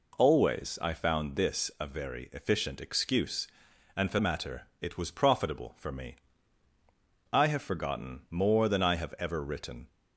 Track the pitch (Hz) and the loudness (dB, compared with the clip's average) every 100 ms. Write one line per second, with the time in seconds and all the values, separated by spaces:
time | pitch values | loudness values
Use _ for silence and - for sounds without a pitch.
0 | _ - 131 156 87 57 - - 85 80 | _ 4 6 8 4 2 -6 -4 -4 0
1 | 82 80 73 69 87 - - - 73 69 | 0 0 -2 0 0 0 -8 -8 -8 -6
2 | 69 62 64 62 - 104 - 69 - - | -8 -8 -10 -8 -2 0 -2 -8 -6 -4
3 | - 127 76 - - _ _ _ _ - | 0 0 0 -6 -10 _ _ _ _ -4
4 | 98 104 95 78 71 62 - _ 85 - | 0 0 0 -2 -6 -10 -14 _ -8 -6
5 | 85 - 139 127 82 69 60 - 76 67 | -8 2 2 4 0 -4 -10 -10 -8 -8
6 | 62 - _ _ _ _ _ _ _ _ | -10 -14 _ _ _ _ _ _ _ _
7 | _ _ _ 131 156 147 - 85 76 64 | _ _ _ 2 2 0 -4 -4 -2 -4
8 | 64 64 - 85 101 110 110 98 90 87 | -6 -12 -8 0 4 4 4 4 4 2
9 | 78 - 85 80 71 73 - 60 - _ | -2 -4 -4 -2 -4 -6 -6 -12 -16 _
10 | _ | _